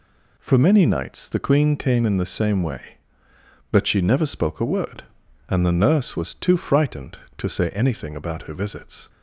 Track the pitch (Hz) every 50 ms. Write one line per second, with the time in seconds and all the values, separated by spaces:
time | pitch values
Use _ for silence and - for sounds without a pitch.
0 | _ _ _ _ _ _ _ _ _ - 135 123 131 180 214 214 175 120 87 67
1 | - - - - - - - 104 - - 139 147 147 151 147 - - 131 123 120
2 | 117 110 101 92 90 - - - 110 107 104 95 87 80 67 65 - - - _
3 | _ _ _ _ _ _ _ _ _ _ _ _ _ _ - 101 - - - 101
4 | 87 92 123 151 165 143 - - - 78 - - 113 131 175 202 160 - - -
5 | - _ _ _ _ _ _ _ _ - 98 90 87 87 87 85 95 127 160 151
6 | 123 - - 87 85 - - _ - - 180 165 - - 139 147 151 - - 73
7 | 67 - - - - - _ - - 98 - - 90 82 - 101 120 135 110 -
8 | - 76 76 73 71 82 80 80 - - 78 82 101 104 - - - - - -
9 | - _ _ _